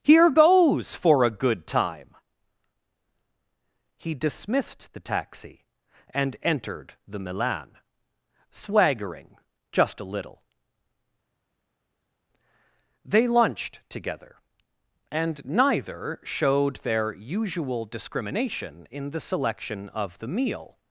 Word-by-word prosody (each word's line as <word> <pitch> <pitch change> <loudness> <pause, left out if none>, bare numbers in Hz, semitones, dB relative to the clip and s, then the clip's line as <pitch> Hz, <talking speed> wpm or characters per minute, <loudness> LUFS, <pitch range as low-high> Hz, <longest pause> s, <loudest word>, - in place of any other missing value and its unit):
Here 325 +3 +9
goes 320 +2 +6
for 150 -7 +5
a 120 - +4
good 110 -5 -1
time!" - - -2 1.8
He 160 - -5
dismissed 205 - -3
the - - -12
taxi - - -6 0.5
and 140 -1 -1
entered 155 -7 -2
the 100 0 -8
Milan, 95 - -4 0.7
swaggering - - 0 0.3
just - - +2
a 95 -2 -9
little. 100 - -8 2.6
They 220 +4 +5
lunched 235 -1 +2
together - - -9 0.7
and 160 -2 -3
neither 250 - 0
showed 140 0 +1
their 110 -1 -1
usual 140 - -4
discrimination 85 -5 -5
in 140 +1 -7
the 160 +1 -5
selection 100 -6 -4
of 100 -5 -6
the 115 - -9
meal. 250 - -3
140 Hz, 95 wpm, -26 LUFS, -, 2.6 s, Here